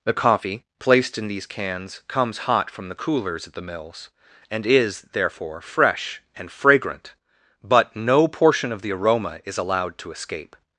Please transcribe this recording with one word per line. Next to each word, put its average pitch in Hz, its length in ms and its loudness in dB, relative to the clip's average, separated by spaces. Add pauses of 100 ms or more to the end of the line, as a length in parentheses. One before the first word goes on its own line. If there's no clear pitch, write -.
The 113 100 0
coffee 107 500 0 (160)
placed 127 380 2
in 107 100 -6
these 101 180 -8
cans 95 600 -8
comes 120 320 -2
hot 113 320 0
from 95 180 -12
the 90 60 -10
coolers 101 520 -4
at 78 60 -20
the - 80 -10
mills, 85 480 -14 (400)
and 110 160 -6
is, 117 460 4
therefore, 85 500 -4
fresh - 600 0 (140)
and 90 140 -12
fragrant, 120 640 2 (480)
but 117 340 4
no 127 320 4
portion 151 440 2
of 101 100 -8
the 104 100 -4
aroma 95 520 0
is 98 140 -8
allowed 92 420 -2
to 82 120 -12
escape. - 440 -12 (220)